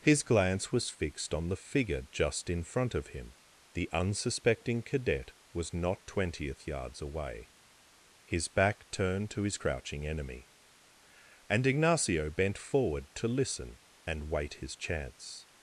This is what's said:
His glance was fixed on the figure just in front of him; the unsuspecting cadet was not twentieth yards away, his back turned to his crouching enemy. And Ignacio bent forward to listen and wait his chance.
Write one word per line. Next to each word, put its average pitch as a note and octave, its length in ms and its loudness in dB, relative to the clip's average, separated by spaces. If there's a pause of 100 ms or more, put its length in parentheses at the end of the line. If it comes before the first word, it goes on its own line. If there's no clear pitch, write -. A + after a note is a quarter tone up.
His D3+ 220 6
glance F#2+ 480 4
was B2 180 0
fixed - 420 -4
on D#2+ 180 0
the F#2+ 60 0
figure D#2 560 -2
just - 380 -2
in E2+ 140 -2
front B2 320 -2
of D2 120 -2
him; A#1+ 280 -12 (380)
the F2 180 0
unsuspecting A2+ 880 0
cadet G#2+ 520 -2 (200)
was E2+ 220 -4
not F2 320 -2
twentieth D#2+ 580 -4
yards C2+ 380 -8
away, C#2+ 480 -8 (760)
his F2 220 -2
back - 420 2
turned F#2+ 400 -2
to G#2 140 -4
his G2+ 160 -2
crouching C#2+ 500 -4
enemy. C#2 460 -8 (960)
And A#2 180 4
Ignacio C3 640 4
bent G2 260 2
forward D#2+ 600 0
to A2+ 100 -2
listen A#2 520 -2 (280)
and D2+ 220 -4
wait D2+ 260 -2
his - 220 -10
chance. - 720 -8 (140)